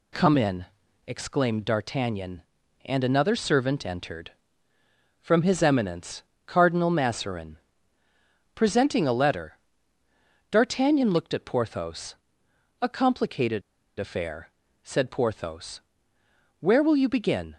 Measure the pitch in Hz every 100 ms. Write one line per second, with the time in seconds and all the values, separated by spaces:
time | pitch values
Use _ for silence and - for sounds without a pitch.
0 | _ - 170 143 104 90 90 _ _ _
1 | - 123 - 147 127 110 104 107 - 139
2 | 120 101 92 87 _ _ _ _ - 135
3 | 127 139 156 233 - 147 127 139 92 90
4 | - 82 80 _ _ _ _ _ _ _
5 | _ _ - 170 170 180 156 135 98 87
6 | - - _ _ - 180 175 170 170 170
7 | 127 110 101 87 80 78 _ _ _ _
8 | _ _ _ _ _ - 220 233 285 254
9 | 143 120 143 95 78 _ _ _ _ _
10 | _ _ _ _ _ 208 247 - 269 302
11 | 233 170 - 135 - 127 113 101 85 82
12 | - - _ _ _ _ _ _ 247 -
13 | 262 247 220 - 117 107 _ _ _ -
14 | 98 98 82 78 - _ _ _ - 147
15 | 131 - 117 - 85 82 - - _ _
16 | _ _ _ _ _ _ 160 247 311 294
17 | 262 254 202 110 82